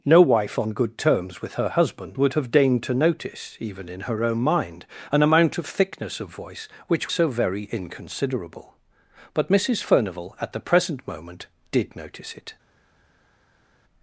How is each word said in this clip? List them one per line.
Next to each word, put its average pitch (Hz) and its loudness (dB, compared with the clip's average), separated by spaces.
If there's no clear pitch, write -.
No 156 8
wife 120 6
on 110 0
good 113 -2
terms 92 0
with 101 -10
her 110 -2
husband - -2
would 135 0
have 131 -2
deigned 131 4
to 131 -4
notice, - -2
even 98 -8
in 92 -10
her 110 -4
own 117 0
mind, 117 -2
an 151 2
amount 156 4
of 156 -6
thickness - -4
of 92 -8
voice 85 -14
which - -2
so 165 0
very 104 -2
inconsiderable. 95 -8
But - -2
Missus 202 2
Furnival 98 0
at - -8
the 113 -6
present 175 0
moment 85 -12
did - 0
notice - -14
it. - -18